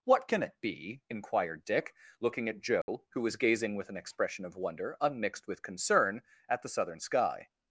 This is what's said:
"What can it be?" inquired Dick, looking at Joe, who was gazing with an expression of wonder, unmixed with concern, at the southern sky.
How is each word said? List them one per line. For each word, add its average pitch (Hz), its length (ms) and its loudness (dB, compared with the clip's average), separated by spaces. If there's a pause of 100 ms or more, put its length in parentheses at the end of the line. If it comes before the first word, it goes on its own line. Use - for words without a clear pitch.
"What 254 240 6
can 208 140 2
it - 200 -2
be?" 95 480 -6
inquired 95 540 -2
Dick, 123 300 0 (260)
looking 117 300 0
at 107 100 -6
Joe, 101 520 0
who - 100 -4
was 113 140 0
gazing 113 400 4
with 98 140 -6
an 98 80 -8
expression 92 480 -4
of 87 100 -10
wonder, 92 440 -4
unmixed 127 480 -2
with 98 140 -6
concern, 107 600 2 (280)
at 123 140 0
the 131 60 -8
southern 85 300 -2
sky. 80 480 0 (240)